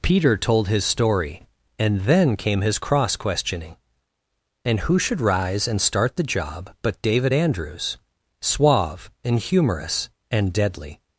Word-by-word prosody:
Peter 170 - +3
told 110 +3 +1
his 105 -2 +1
story, 100 - 0 0.3
and 105 -2 0
then 150 - +4
came 100 0 -1
his 105 +1 +1
cross 145 -4 +1
questioning, 80 -3 -4 0.9
and 115 -5 +1
who 180 - +2
should 165 - -1
rise 100 0 +1
and 105 -4 -2
start 120 +5 +2
the 175 - -1
job 90 - -5
but 110 -6 -3
David 125 +4 +1
Andrews, 135 - -1 0.4
suave 100 - +2
and 120 -1 +1
humorous 115 - 0 0.2
and 100 -4 +1
deadly. 105 -1 -3
105 Hz, 140 wpm, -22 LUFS, 95-125 Hz, 0.9 s, then